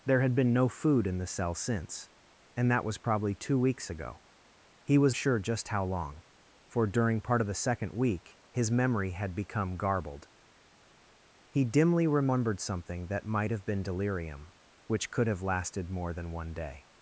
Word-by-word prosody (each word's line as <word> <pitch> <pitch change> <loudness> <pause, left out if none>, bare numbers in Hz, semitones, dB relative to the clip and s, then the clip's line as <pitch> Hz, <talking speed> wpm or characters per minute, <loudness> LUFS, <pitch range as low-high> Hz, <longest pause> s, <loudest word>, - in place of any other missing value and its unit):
There 130 -2 +4
had 130 -1 +3
been 125 -1 +4
no 125 +1 +5
food 130 -3 +2
in 90 -1 -2
the 90 - -5
cell 85 -1 -2
since, - - -4 0.5
and 120 0 +3
that 120 -1 +3
was 110 -1 -3
probably 105 -2 0
two 135 +8 0
weeks 130 +1 +1
ago. 80 -2 -10 0.6
He 140 - +5
was 140 -3 +6
sure 130 -1 +2
just 110 +2 -3
how 100 -4 -1
long, 85 -4 -5 0.4
for 115 -2 +1
during 115 +2 +2
part 120 +2 +2
of 105 - -3
the 100 - -3
second 110 -1 -1
week 115 -5 -2
his 120 -2 0
memory 120 -6 +2
had 95 -1 -5
become 100 -2 -3
garbled. 90 -7 -3 1.2
He 140 - +2
dimly 165 +7 +5
remembered 130 -8 +2
something 90 -2 -5
that 100 +3 -4
might 105 +1 -1
have 105 -4 -4
been 100 -3 -2
delirium, 90 -6 -5 0.3
which 110 -1 -1
could 120 -2 +2
have 100 -4 -2
lasted 90 -1 -2
more 90 -2 -4
than 85 -1 -8
one 80 -1 -8
day. 80 -4 -10
105 Hz, 180 wpm, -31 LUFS, 90-120 Hz, 1.2 s, was